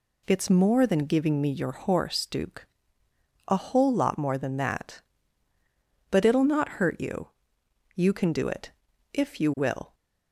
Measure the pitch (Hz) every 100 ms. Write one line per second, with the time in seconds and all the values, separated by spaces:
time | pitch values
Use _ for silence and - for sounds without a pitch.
0 | _ _ - 190 - 180 196 247 247 160
1 | 147 160 156 147 143 135 135 - - 175
2 | - - - - - - - _ _ _
3 | _ _ _ _ - 190 - 254 269 226
4 | 131 - 143 135 135 135 135 - - -
5 | _ _ _ _ _ _ _ _ _ _
6 | _ 190 190 262 269 302 - - 170 -
7 | 139 - - _ _ _ _ _ _ -
8 | 185 202 175 131 127 - - _ _ _
9 | _ - 277 - 151 135 135 - - _
10 | _ _ _